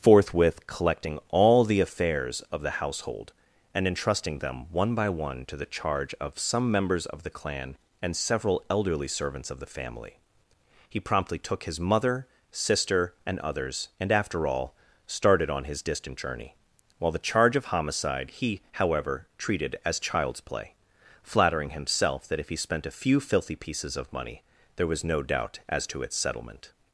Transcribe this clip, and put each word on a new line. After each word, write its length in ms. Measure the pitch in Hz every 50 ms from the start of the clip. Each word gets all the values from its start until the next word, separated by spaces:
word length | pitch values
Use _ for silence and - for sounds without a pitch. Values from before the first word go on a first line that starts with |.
Forthwith 640 | - 117 107 101 98 - - 85 85 82 - - _
collecting 540 | - - - 90 85 78 - - 80 76 76 _ _
all 340 | - 90 101 113 120 123 120
the 160 | 107 107 98
affairs 640 | 90 - - - 90 85 78 71 65 62 - - - _
of 120 | - 78 73
the 160 | 73 - -
household, 540 | - 71 71 - - - 58 50 52 - _ _ _ _ _ _ _ _ _
and 120 | 95 95
entrusting 520 | 92 90 - - 110 104 - - 85 78 69
them 260 | - 67 64 64 62 82
one 240 | 78 85 98 113 120
by 140 | 113 107 104
one 360 | 90 78 78 71 65 64 62
to 100 | - -
the 120 | 71 71
charge 480 | - - - - 78 73 69 71 - - _
of 200 | 73 73 - -
some 320 | - - - 117 127 120
members 340 | 107 98 98 90 92 85 80
of 160 | - - 78
the 80 | 80 78
clan 460 | _ - - 78 71 69 65 65 67 _ _ _ _ _
and 160 | - 90 87
several 460 | - - - 117 110 - 104 92 - -
elderly 400 | _ 95 104 104 95 82 73 71
servants 440 | 67 - - 73 71 67 67 64 -
of 100 | 69 65
the 60 | -
family, 500 | - - 67 65 60 58 57 55 - - _ _ _ _ _ _ _ _ _ _ _ _ - _
he 140 | _ - 104
promptly 360 | - - 107 98 90 - 85
took 260 | 78 - - 107 - -
his 180 | - 82 82
mother, 460 | 87 92 104 110 - 127 123 127 131 _ _ _ _ _
sister 640 | - - - - 107 - - - 98 90 87 87 _ _ _
and 140 | - 92 -
others 500 | - 78 71 71 65 65 67 - - - _ _
and 120 | 95 98
after 360 | 107 104 104 - - 85 78
all 260 | 71 65 65 65 65 _ _ _ _ _ _ _
started 440 | - - - - 104 98 85 80 73
on 160 | 73 67 67
his 160 | 71 73 67
distant 360 | - 80 76 - - 67 64
journey, 380 | - - 65 64 58 57 - _ _ _ _ _ _ _ _ _
while 140 | _ 87 82
the 80 | 80 82
charge 380 | - - - 110 117 120 123
of 80 | 143 -
homicide 640 | - - 85 80 73 71 - - 76 67 65 67 - -
he, 260 | - 127 117 101 - _ _
however, 560 | - - 101 85 80 76 69 71 67 - - _ _
treated 380 | - - - 104 82 71 67 - - _
as 160 | 85 82 -
child's 400 | - - - 85 71 64 60 -
play, 360 | _ - - 55 52 - _ _ _ _ _ _ _ - - _
flattering 500 | _ - - 110 92 85 80 78 73 71
himself 540 | 73 78 73 - - - - 78 67 71 -
that 140 | - 82 76
if 80 | 73
he 80 | - 80
spent 300 | 76 - - 82 80 76
a 160 | 82 - -
few 180 | - 131 135 143
filthy 360 | - - - 92 - - 101
pieces 420 | - - - 76 - - 71 69
of 160 | 71 64 - -
money, 300 | 65 62 58 57 - _ _ _ _ _ _ _
there 100 | - 92
was 160 | 80 80 76 -
no 180 | 82 80 73
doubt 380 | 67 71 71 65 55 - - - _
as 180 | - 76 71 -
to 160 | - - 69
its 140 | 64 - -
settlement. 560 | - - 67 60 58 58 57 52 - - - _ _ _ _